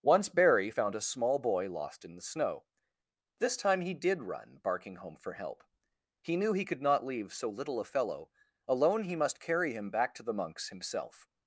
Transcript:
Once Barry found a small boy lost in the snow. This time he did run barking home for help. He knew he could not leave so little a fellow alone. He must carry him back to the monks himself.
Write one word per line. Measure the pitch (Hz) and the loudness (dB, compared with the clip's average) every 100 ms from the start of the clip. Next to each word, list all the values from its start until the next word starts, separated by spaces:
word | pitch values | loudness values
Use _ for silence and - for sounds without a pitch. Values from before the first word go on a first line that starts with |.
Once | 127 185 196 | 8 6 4
Barry | - 180 113 98 | 6 6 6 2
found | 117 104 | 0 0
a | 104 | -2
small | - 127 120 139 | -6 0 0 2
boy | 120 92 95 | 0 0 -2
lost | 82 73 - | -6 -8 -10
in | 85 | -16
the | 87 | -14
snow. | - 160 123 78 _ _ _ _ _ _ _ _ | -10 -2 -2 -2 _ _ _ _ _ _ _ _
This | 247 - | -2 0
time | 202 190 | 0 0
he | 180 | 0
did | 156 165 185 | -2 -2 -2
run | 101 67 55 69 | -4 -8 -10 -6
barking | 98 90 98 90 | -2 -2 -6 -12
home | 92 | -12
for | 78 - | -10 -10
help. | - 85 - _ _ _ _ _ _ | -8 -8 -10 _ _ _ _ _ _
He | - 170 | -4 -2
knew | 214 | 0
he | 196 | 0
could | 185 139 | -2 0
not | 143 143 | 4 4
leave | 127 123 101 | 2 -4 -6
so | - 117 | -4 -4
little | 104 151 120 | -4 -4 -4
a | |
fellow | 98 139 110 73 - _ _ _ - | -2 0 0 -4 -10 _ _ _ -2
alone. | 127 151 220 | 4 4 4
He | 185 170 | -2 0
must | 143 - | 0 0
carry | - 170 170 | -2 0 0
him | 113 101 | -2 -2
back | 107 127 - | 0 0 -2
to | |
the | 113 | -4
monks | 104 82 - - | -2 -2 -6 -12
himself. | 95 - 101 62 - _ _ | -10 -6 -6 -6 -14 _ _